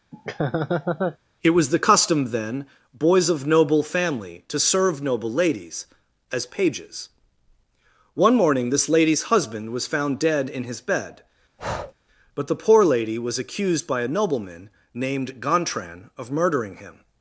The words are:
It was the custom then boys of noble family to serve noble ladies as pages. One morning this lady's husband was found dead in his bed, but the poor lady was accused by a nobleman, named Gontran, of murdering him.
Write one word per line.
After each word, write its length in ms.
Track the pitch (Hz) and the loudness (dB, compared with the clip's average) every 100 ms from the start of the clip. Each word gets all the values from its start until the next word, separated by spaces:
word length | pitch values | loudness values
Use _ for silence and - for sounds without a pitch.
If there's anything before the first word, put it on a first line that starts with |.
| _ - - - 143 165 156 170 - 160 185 - _ _ | _ -14 -12 -4 -4 -2 -2 -2 -2 -2 -4 -6 _ _
It 80 | 165 | 2
was 200 | 175 139 | 4 2
the 80 | 156 | 2
custom 520 | - 202 - 156 123 | 4 4 4 0 0
then 360 | 113 107 131 139 _ _ | -4 -4 -8 -10 _ _
boys 380 | 123 156 185 170 | 0 4 4 4
of 160 | 156 139 | 0 4
noble 360 | 160 151 151 | 4 6 2
family 640 | 151 180 175 127 95 87 _ | 0 -2 -2 -4 -8 -16 _
to 100 | 143 | -2
serve 420 | - 190 190 143 | 0 2 2 0
noble 300 | 143 120 113 | -2 -2 -2
ladies 560 | 127 175 113 82 - - _ _ _ _ | 0 0 -2 -8 -14 -16 _ _ _ _
as 140 | 127 | -8
pages. 640 | - - 180 104 76 - - _ _ _ _ _ _ _ _ _ _ | -6 -2 -2 -2 -14 -16 -18 _ _ _ _ _ _ _ _ _ _
One 220 | - 202 | 2 4
morning 340 | 247 170 131 120 | 6 4 2 0
this 200 | 139 - | -2 2
lady's 340 | 160 156 147 | 4 4 2
husband 480 | - 220 123 110 110 | 2 0 0 -8 -8
was 160 | 120 - | -8 -4
found 320 | 151 143 131 | -4 -2 0
dead 320 | 160 151 131 | 0 0 -4
in 140 | 135 | -8
his 160 | 120 117 | -8 -10
bed, 420 | - 165 92 - _ _ _ _ - - - _ _ _ _ | -4 -4 -4 -16 _ _ _ _ -8 -8 -10 _ _ _ _
but 140 | - 135 | -10 -6
the 80 | 156 | -2
poor 280 | 226 220 | 6 6
lady 360 | 185 123 110 113 | 6 2 0 -4
was 180 | 120 120 | -4 -6
accused 480 | - - 196 156 - | -6 -4 -2 -2 -2
by 160 | 127 | -4
a 60 | 120 | -2
nobleman, 640 | 175 208 131 95 85 98 _ _ 120 | -2 -2 -2 -6 -14 -20 _ _ -6
named 440 | 131 135 127 127 | -4 -4 -6 -6
Gontran, 680 | 123 175 170 - 87 87 110 - | -2 0 0 -6 -8 -14 -18 -16
of 140 | 120 | -6
murdering 460 | 147 175 143 104 85 | 0 0 0 -4 -10
him. 240 | 98 76 _ _ | -18 -20 _ _